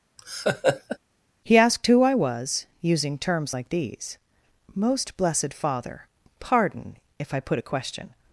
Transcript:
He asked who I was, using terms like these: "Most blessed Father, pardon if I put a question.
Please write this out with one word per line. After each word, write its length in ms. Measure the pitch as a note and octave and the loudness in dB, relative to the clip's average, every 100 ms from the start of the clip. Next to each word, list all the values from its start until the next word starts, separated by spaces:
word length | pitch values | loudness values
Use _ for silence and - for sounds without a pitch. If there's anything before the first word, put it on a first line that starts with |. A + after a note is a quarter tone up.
| _ - - - - - - - _ - _ _ _ _ | _ -20 -16 -2 -2 2 0 0 _ -12 _ _ _ _
He 140 | - A3+ | 6 6
asked 280 | A#3 - - | 6 2 4
who 160 | B3 | 6
I 120 | C4 | 6
was, 520 | C4 C#3 A#2+ C3+ - - _ | 2 0 -2 -6 -8 -10 _
using 380 | E3+ E3 D3 C#3+ | 0 0 0 -4
terms 360 | - E3+ C#3+ | -2 -2 -2
like 180 | B2+ B2 | -6 -4
these: 460 | F3 B2+ - - - _ _ _ _ - G3 | -4 -4 -8 -14 -16 _ _ _ _ -12 -2
"Most 400 | A3+ C4+ - - | 0 0 -4 -2
blessed 380 | F3+ D3+ C#3+ | 0 0 -4
Father, 560 | - D3+ B2+ - - - _ _ _ | -4 -2 -2 -6 -14 -18 _ _ _
pardon 600 | - B3 F#3+ - - - _ _ | 0 2 2 -2 -14 -18 _ _
if 160 | D3+ | -6
I 60 | C3+ | -6
put 180 | - C3+ | -2 -4
a 40 | |
question. 540 | - C3+ - - - _ _ | -2 -6 -6 -12 -16 _ _